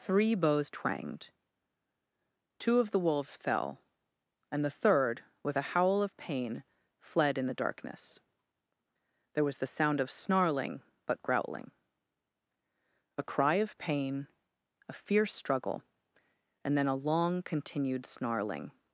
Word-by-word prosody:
Three 210 +2 +4
bows 150 -6 +3
twanged. - - -5 1.3
Two 235 +1 +4
of 240 -3 +2
the 200 - +2
wolves 155 -6 0
fell, - - -2 0.7
and 145 0 0
the 145 - 0
third, 135 -4 +4 0.2
with 145 -1 0
a 140 - -2
howl 190 +3 +5
of 200 -1 -2
pain, 125 -5 -5 0.4
fled 145 -4 +2
in 130 -1 0
the 130 - -2
darkness. - - -6 1.1
There 150 - +3
was 140 -2 -1
the 130 - -2
sound 150 +1 +1
of 130 - 0
snarling 180 -8 +1 0.3
but - - -2
growling; - - -1 1.5
a - - -2
cry 145 +5 +3
of 215 +2 0
pain, 140 -2 -2 0.6
a - - -11
fierce 210 0 +2
struggle, 135 -2 -2 0.8
and 145 +1 +2
then 140 -1 +3
a 135 - +2
long 170 +6 +1
continued 140 -5 -3
snarling. 105 -4 -4
145 Hz, 130 wpm, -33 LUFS, 135-180 Hz, 1.5 s, howl